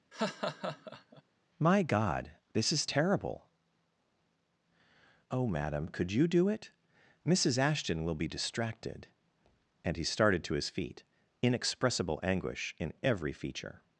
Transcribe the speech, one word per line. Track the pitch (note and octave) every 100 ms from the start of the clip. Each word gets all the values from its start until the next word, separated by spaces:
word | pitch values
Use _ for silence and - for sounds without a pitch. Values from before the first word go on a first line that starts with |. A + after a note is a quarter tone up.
| _ - G#3 - F#3+ - F3+ D3+ - - _ - _ _ _ _
My | D#3 G3+
God! | E3 G#2 G#2+ C2+ B1+ - _
this | A2 A2
is | D3
terrible! | - C#3 E3+ G3 B1+ G1+ _ _ _ _ _ _ _ _ _ _ _ _ _ _ _ _ _ _ _
Oh, | B2+ B2
madam, | D#2 D2 D2 D#2
could | - F2+
you | G#2 E3+
do | F3 F#3+
it? | G#3+ - _ _ _ _ _
Missus | - F3+ D3+ B2
Ashton | C#3+ D3+ - E2
will | E2
be | D#2 D#2+
distracted!" | - - - A2+ - - - - _ _ _ _ _ _ _
and | F#2 E2
he |
started | D2+ - G#2+ F2+
to | -
his | D2 -
feet, | - - - _ _ _ _
inexpressible | B2 B2 - - B2+ - F2 D#2
anguish | F2+ F#2+ C2 B1+ - -
in | E2 -
every | C#3 G#2 D2
feature. | - C#2+ - - - _